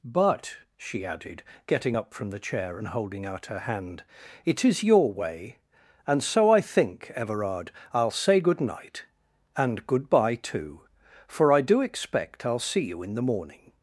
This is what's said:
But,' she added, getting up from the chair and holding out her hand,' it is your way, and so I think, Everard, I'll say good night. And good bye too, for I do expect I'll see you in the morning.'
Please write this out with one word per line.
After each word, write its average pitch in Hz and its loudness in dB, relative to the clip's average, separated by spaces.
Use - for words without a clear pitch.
But,' 175 0
she - -8
added, 87 -10
getting 131 0
up 110 -4
from 107 -8
the 101 -8
chair 92 -6
and 107 -8
holding 101 -6
out 95 -10
her 98 -10
hand,' 92 -6
it - 0
is 233 2
your 202 6
way, 87 -8
and 143 2
so 220 4
I 220 6
think, - 0
Everard, 104 -4
I'll 117 2
say - 4
good 170 2
night. - -6
And 123 0
good 131 0
bye 120 4
too, 78 -10
for 151 4
I 143 6
do 208 4
expect - -6
I'll 120 -2
see - -2
you 87 -8
in 101 -6
the 120 -2
morning.' 107 -4